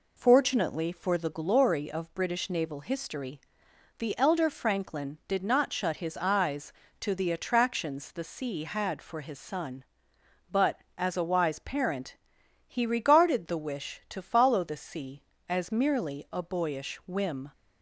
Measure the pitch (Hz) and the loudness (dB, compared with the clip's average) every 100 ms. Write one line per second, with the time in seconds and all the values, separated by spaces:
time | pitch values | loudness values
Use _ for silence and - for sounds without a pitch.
0 | _ _ 247 254 254 254 160 151 165 175 | _ _ 8 8 8 2 0 0 -4 -4
1 | 190 175 165 160 160 240 254 151 147 165 | -2 0 -2 -4 2 4 4 2 -2 -6
2 | 165 - 180 175 - 175 160 147 147 269 | -6 -4 -2 -2 -4 -2 -2 -6 -4 -6
3 | - 147 131 147 _ _ _ _ _ _ | -4 -6 -8 -10 _ _ _ _ _ _
4 | 226 - 277 330 320 - 233 196 190 147 | -6 2 4 4 2 0 0 0 -2 -6
5 | 139 151 - 190 190 269 277 - 185 151 | -6 -8 -4 -4 0 0 0 -2 -2 -2
6 | 165 - 185 202 165 143 - - _ _ | -6 -2 0 2 0 -2 -10 -20 _ _
7 | - 185 185 165 - 202 208 - 160 139 | -4 -2 -2 -2 2 2 2 -2 -6 -8
8 | - - 165 - 254 175 151 214 202 147 | -10 -10 -10 -6 -6 -4 -4 -4 -2 -4
9 | - 160 143 139 - 190 147 127 - _ | -8 -10 -8 -12 -8 -6 -6 -8 -16 _
10 | _ _ _ _ _ 190 180 - _ - | _ _ _ _ _ 2 2 0 _ -4
11 | 185 180 170 180 170 156 - 277 233 135 | -2 0 2 4 2 0 -6 -2 -2 -2
12 | 135 - _ _ _ _ _ - 233 233 | -8 -16 _ _ _ _ _ -4 0 0
13 | - 302 349 247 170 165 151 143 - - | 6 8 8 2 -2 -4 -4 -6 -8 -14
14 | _ 196 - 233 262 220 170 151 - 170 | _ -12 0 4 4 4 -2 -8 -8 -10
15 | 135 139 _ _ - 180 170 220 285 277 | -10 -12 _ _ -4 -4 0 0 2 0
16 | 160 143 - 180 170 180 160 135 131 - | -2 -6 -6 -8 -4 -2 -2 -2 -8 -12
17 | - 185 196 135 139 _ _ _ | -6 -2 -2 -2 -8 _ _ _